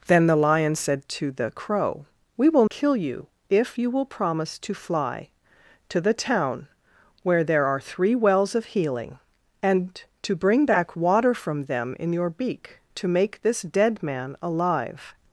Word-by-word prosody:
Then 170 -2 +7
the 160 - +5
lion 155 0 +3
said 140 -2 -2
to 145 -2 -4
the 120 -4 -4
crow: 200 -7 -3 0.3
'We 275 +6 +6
will 270 -8 +6
kill 285 +3 +1
you 145 - -6 0.2
if 225 +5 +2
you 240 0 -1
will 270 +1 0
promise 160 - -3
to 205 - -6
fly - - -4 0.6
to 180 - -1
the 215 +6 +3
town - - -1 0.6
where 175 -3 +3
there 150 -3 +2
are 135 0 0
three 190 - 0
wells 200 -3 +3
of 230 -1 0
healing 130 - -4 0.4
and 185 -2 0 0.2
to 200 - -1
bring 205 - +4
back 175 - +2
water 200 +9 +4
from 150 -10 -5
them 125 0 -4
in 170 +1 -3
your 175 0 -1
beak 255 - -7 0.2
to 195 - -5
make 185 +4 0
this 225 +2 0
dead 205 +5 +1
man 135 -4 -6
alive. 170 -1 -3
180 Hz, 170 wpm, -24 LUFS, 155-215 Hz, 0.6 s, Then